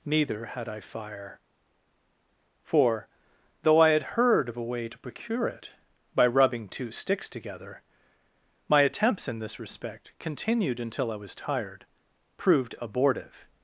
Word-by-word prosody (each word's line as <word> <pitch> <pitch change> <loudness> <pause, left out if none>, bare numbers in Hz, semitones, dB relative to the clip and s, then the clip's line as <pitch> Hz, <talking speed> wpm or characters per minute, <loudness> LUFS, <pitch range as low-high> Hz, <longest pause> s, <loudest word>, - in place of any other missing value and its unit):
Neither 150 -7 0
had 115 +1 -8
I 110 -1 -7
fire; 100 -1 -11 1.2
for, 120 -8 +2 0.5
though 155 +1 +6
I 160 -1 +9
had 155 -1 +4
heard 230 - +3
of 120 - -9
a 120 - -4
way 120 -1 -4
to 120 - -14
procure 230 - -4
it - - -10 0.4
by - - +6
rubbing 125 -3 +3
two 120 +4 -6
sticks - - -1
together, - - -11 0.8
my 150 -1 +7
attempts 205 - +2
in 120 -3 -4
this 110 -1 -5
respect, - - -8
continued 160 - -1
until 115 +1 -3
I - - -4
was 105 -2 -6
tired, - - -5 0.5
proved 130 -4 +2
abortive. 125 +3 -1
125 Hz, 140 wpm, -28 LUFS, 115-155 Hz, 1.2 s, I